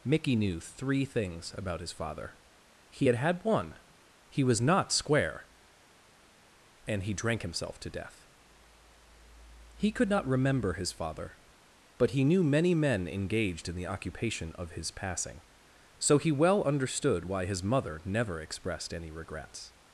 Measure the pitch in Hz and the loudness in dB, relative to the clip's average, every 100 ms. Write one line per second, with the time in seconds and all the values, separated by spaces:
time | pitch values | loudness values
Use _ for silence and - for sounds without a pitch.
0 | 120 156 147 117 104 82 - - 131 135 | 2 2 4 2 2 0 -8 -6 0 0
1 | 135 120 95 82 - - 95 82 85 - | 0 0 -2 -6 -10 -8 -6 -6 -8 -8
2 | 78 78 - - - - - - - - | -8 -8 -12 -14 -20 -20 -20 -20 -20 2
3 | 135 117 147 180 220 180 80 - - - | 2 4 0 0 0 0 -2 -12 -20 -20
4 | - - - - 127 110 123 185 - - | -20 -20 -6 0 4 4 4 2 2 -2
5 | - 147 85 - - - - - - - | 2 2 2 -4 -16 -20 -20 -20 -20 -20
6 | - - - - - - - - - 104 | -20 -20 -20 -20 -20 -20 -20 -14 -4 -4
7 | 95 92 113 113 87 80 82 - 85 85 | -2 -2 -2 -2 -4 -6 -8 -10 -10 -10
8 | 82 - - - - - - - - - | -12 -16 -20 -20 -20 -20 -20 -20 -20 -20
9 | - - - - - - - - 208 220 | -20 -20 -20 -20 -20 -20 -20 -2 -2 2
10 | 220 202 131 131 135 135 98 87 87 - | 2 2 2 2 4 2 0 -2 -4 -4
11 | 80 78 90 - - - - - - - | -8 -6 -12 -14 -20 -20 -20 -20 -20 0
12 | 120 135 135 190 156 147 180 165 147 107 | 2 4 4 4 4 4 4 4 4 2
13 | 87 98 95 110 104 82 - 87 90 98 | 0 -2 0 2 0 -2 -6 -6 -6 -6
14 | 92 - 117 - 80 - 87 - 80 - | -6 -4 -4 -4 -8 -8 -10 -8 -10 -8
15 | 98 82 - 65 - - - - - - | -6 -4 -6 -10 -20 -20 -20 -20 -20 -2
16 | - 147 160 139 170 202 139 147 127 - | 4 4 4 4 4 4 2 0 -2 0
17 | 143 90 85 95 92 95 95 131 - 78 | 2 0 0 -2 -2 -2 2 0 0 -8
18 | 92 107 110 82 78 - 92 80 - 85 | -2 -2 -2 -4 -8 -8 -6 -6 -6 -8
19 | 82 78 78 78 - - - - - | -8 -12 -10 -12 -12 -16 -16 -20 -20